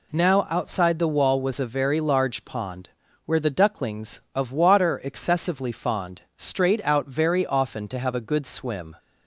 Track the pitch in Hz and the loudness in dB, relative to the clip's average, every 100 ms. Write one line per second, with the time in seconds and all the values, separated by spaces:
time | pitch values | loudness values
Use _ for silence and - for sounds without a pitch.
0 | _ 156 175 196 - 175 - - 170 165 | _ 0 4 2 2 -4 -4 0 2 2
1 | 165 147 135 135 135 131 123 131 135 156 | 0 2 2 2 0 -2 -4 -2 0 0
2 | 156 135 131 - - 123 98 90 - _ | 2 2 0 -4 -8 -6 -6 -8 -16 _
3 | _ _ - 160 151 135 208 - 120 107 | _ _ -2 0 0 2 2 2 -6 -4
4 | 110 - _ 135 123 135 170 202 180 143 | -10 -14 _ -4 -4 2 4 6 4 0
5 | 139 - - 175 - 147 127 - 127 107 | -6 -6 -2 0 -2 -4 -4 -2 -2 -2
6 | 90 92 _ _ - - 180 214 147 147 | -6 -12 _ _ -10 0 2 2 2 0
7 | 139 131 160 180 180 135 135 110 104 127 | 0 0 0 2 0 0 0 -4 -6 -4
8 | 127 123 110 151 139 - 123 101 80 82 | -2 -4 -2 -2 -2 -8 -6 -6 -8 -14
9 | _ _ | _ _